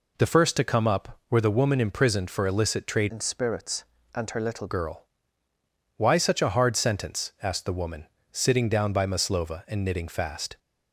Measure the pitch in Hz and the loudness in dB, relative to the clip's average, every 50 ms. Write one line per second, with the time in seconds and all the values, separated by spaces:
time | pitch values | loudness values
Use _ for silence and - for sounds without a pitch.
0 | _ _ _ - 120 - - 165 170 - - - 139 - - 117 110 113 98 95 | _ _ _ 0 0 4 6 4 4 4 2 0 0 2 0 2 2 2 0 0
1 | _ - - _ _ _ 123 117 107 110 104 117 139 139 139 131 117 101 - - | _ -8 -20 _ _ _ 2 2 4 4 2 2 2 2 2 2 0 -2 2 2
2 | 139 123 101 101 92 90 - - 101 95 95 104 110 - - 107 - - - 113 | 2 2 2 0 -2 -4 -4 -2 -2 0 2 2 0 0 0 -4 -6 -2 -2 0
3 | 104 101 - 107 - - - - 127 117 104 85 - - - - - _ _ _ | 0 0 -2 -4 -6 -6 -4 -2 -2 -2 -2 -4 -6 -8 -8 -8 -10 _ _ _
4 | _ _ - 120 113 104 - 120 110 113 110 - 104 92 - 92 82 78 76 - | _ _ -8 -8 -8 -4 -4 -4 -4 -4 -4 -6 -6 -4 -2 -2 -2 -4 -8 -12
5 | _ _ _ _ _ _ _ _ _ _ _ _ _ _ _ _ _ _ _ - | _ _ _ _ _ _ _ _ _ _ _ _ _ _ _ _ _ _ _ 2
6 | 110 117 151 175 - - 180 - 160 120 95 120 127 123 110 - - 120 104 - | 4 4 4 4 2 0 0 0 0 0 2 4 2 2 2 2 0 0 0 0
7 | - - - - - - _ _ - 98 90 - - - 90 90 87 82 82 78 | -6 -8 -8 -8 -8 -8 _ _ -6 -4 -4 -4 -4 -4 -4 -4 -4 -6 -6 -10
8 | 78 _ _ _ _ _ - - - - 123 127 120 107 107 107 104 101 95 98 | -14 _ _ _ _ _ -6 -2 0 2 2 2 2 2 2 2 2 2 2 2
9 | 98 98 95 90 - - 101 87 82 80 80 85 - - 107 101 98 95 90 90 | 2 2 0 -2 0 0 0 -2 -2 -4 -6 -12 -10 -6 -4 -2 -2 -2 -2 -2
10 | 85 82 - - 87 76 71 - - - - _ _ _ _ _ _ _ | -4 -6 -4 -4 -4 -4 -6 -10 -10 -12 -12 _ _ _ _ _ _ _